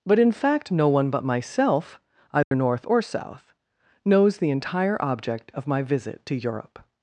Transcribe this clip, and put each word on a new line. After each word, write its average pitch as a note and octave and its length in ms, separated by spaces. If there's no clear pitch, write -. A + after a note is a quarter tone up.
But G#3 140
in A#3 120
fact D4 400
no D#3 180
one C#3 200
but C3+ 140
myself, C#3 760
either C#3+ 240
North B2+ 340
or A#3 140
South, - 520
knows G3 320
the D#3+ 120
entire F3+ 520
object A#2+ 520
of C3 140
my C#3 160
visit B2+ 440
to C#3+ 80
Europe." A#2 440